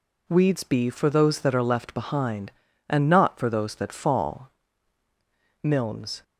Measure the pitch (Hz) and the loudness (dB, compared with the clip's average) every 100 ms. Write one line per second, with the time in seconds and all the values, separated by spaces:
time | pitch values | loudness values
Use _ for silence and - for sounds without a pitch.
0 | _ _ _ 175 185 180 - 127 120 - | _ _ _ 2 2 0 -2 0 0 0
1 | 151 151 151 151 139 127 120 120 - - | 0 4 2 2 0 0 0 -2 -2 -10
2 | - 147 127 107 98 _ _ _ - 147 | -4 -4 -2 -4 -10 _ _ _ -4 0
3 | 147 180 175 - 120 107 107 - - - | 4 4 4 0 -2 -2 -4 -6 -8 -4
4 | 160 123 76 - 131 _ _ _ _ _ | -2 -2 -4 -8 -18 _ _ _ _ _
5 | _ _ _ _ _ _ 151 143 113 110 | _ _ _ _ _ _ 0 0 0 -6
6 | 107 - _ | -12 -14 _